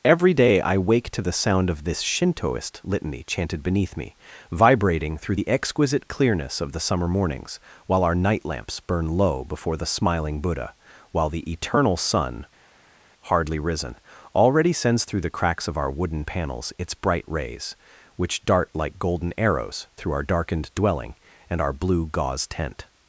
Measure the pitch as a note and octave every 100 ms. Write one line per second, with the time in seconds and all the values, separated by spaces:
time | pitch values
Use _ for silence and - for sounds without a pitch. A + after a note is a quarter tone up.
0 | B2+ E3+ F3+ D3 A#2+ F#2+ - F#2+ F#2 A#2+
1 | - - F2 - A2+ F#2 F#2 D2+ D#2 E2
2 | - - F3+ F3 D#2 A#1+ - - - F#2+
3 | D#2 B1+ - - E2 D#2+ E2 F#2+ F#2 -
4 | - _ - - - E2+ A2+ C3 G2+ E2
5 | D2+ D#2 - G2 E2+ B2+ - - C#3+ C#3
6 | - - C3 F#2 C2+ - C#2+ D#2 - F2+
7 | F2 F#2+ F#2 C2+ - - - - - F#2
8 | F2 F2 F#2+ G#2+ D#2 C2+ - - - F2
9 | E2 E2+ G2 C2 B1 - - D#2+ E2 -
10 | G2 E2+ D2+ D2+ F2 D2+ A#1 _ - -
11 | - E2+ D#2 E2 - E2+ - D3+ B2+ F2
12 | - G2+ C2 A#1+ - _ _ _ _ _
13 | _ _ - F2 D#2 D#2 D#2 D#2+ C2+ A#1
14 | - - - - A#2 D3+ E3+ E3 A#2+ A#2
15 | - G#2 E2+ - F2 E2+ - D2+ C#2 C#2
16 | F2 D#2 D2 F#2 D2+ B1 - - F2+ -
17 | G2 E2+ - D#2+ B1 A#1 - - _ -
18 | - - F2+ - - F#2 - E2 D2+ -
19 | F#2 F2 F2 - G#2+ D2 G#1 - - -
20 | F2 C#2+ D2 E2+ E2+ E2 D2+ - G2+ D#2
21 | A1 - _ - - E2+ C#2+ C#2 F#2 F2
22 | D#2+ E2 C2+ C2 - - C#2+ - - _